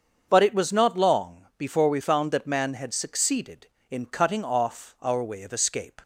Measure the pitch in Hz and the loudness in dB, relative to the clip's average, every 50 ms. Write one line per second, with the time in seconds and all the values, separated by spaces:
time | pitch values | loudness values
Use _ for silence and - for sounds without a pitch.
0 | _ _ _ _ _ _ 196 185 196 208 226 190 180 - 196 214 233 233 175 180 | _ _ _ _ _ _ 6 6 6 6 2 0 -2 0 2 2 2 2 2 2
1 | 190 185 151 110 90 87 87 90 92 _ _ _ 147 131 - 160 151 151 147 139 | 4 4 4 2 0 -6 -16 -20 -20 _ _ _ -10 -2 2 2 2 4 2 0
2 | - - 156 147 151 151 151 139 - 139 143 135 135 135 131 117 135 123 - - | 0 0 0 0 2 0 -2 -4 -2 -2 -2 -2 -2 -4 -6 -8 -10 -8 -6 -8
3 | - 135 - - - - 277 247 - - 85 _ - _ _ _ _ _ 131 127 | -8 -6 -4 -2 -2 0 -2 -4 -4 -10 -16 _ -20 _ _ _ _ _ -8 -8
4 | 123 _ - - 170 160 202 220 196 123 123 123 120 117 - - - - _ _ | -8 _ 0 0 0 2 2 -4 -4 0 0 0 0 0 -4 -12 -20 -20 _ _
5 | - 127 123 123 120 107 107 95 95 98 120 113 - - - 110 95 - _ - | -2 -2 -2 -2 -2 -6 -8 -10 -10 -8 -4 -2 -2 -2 -2 -6 -8 -8 _ -20
6 | - | -20